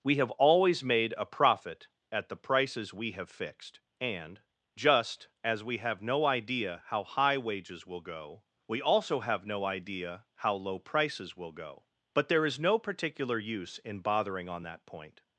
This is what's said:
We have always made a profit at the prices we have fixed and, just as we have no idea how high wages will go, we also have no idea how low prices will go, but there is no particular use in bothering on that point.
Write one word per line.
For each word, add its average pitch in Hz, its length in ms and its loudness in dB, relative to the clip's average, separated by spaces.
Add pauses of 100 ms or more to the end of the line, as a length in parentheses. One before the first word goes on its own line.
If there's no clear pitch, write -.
We 143 120 4
have 131 160 2
always 160 520 6
made 113 320 2
a 107 120 -4
profit 104 600 2 (240)
at 107 180 -4
the 98 60 -6
prices 131 560 0
we 110 200 -6
have 92 180 -10
fixed - 520 -12 (180)
and, 95 400 -6 (360)
just 120 520 2 (160)
as 113 200 0
we 117 140 -4
have 104 240 -4
no 135 240 0
idea 117 640 -2
how 107 160 -2
high 139 340 2
wages 98 480 -6
will 90 160 -10
go, 80 400 -12 (260)
we 117 140 -4
also 160 380 2
have 104 260 0
no 104 180 -2
idea 95 600 -4 (120)
how 107 180 0
low 95 240 -4
prices 147 580 -4
will 85 140 -10
go, 78 320 -14 (320)
but 147 140 4
there 156 180 4
is 131 120 -4
no 190 200 2
particular 143 580 -4
use 107 420 -6
in 104 200 -8
bothering 98 500 0
on 87 140 -8
that 82 240 -14
point. 78 340 -16 (180)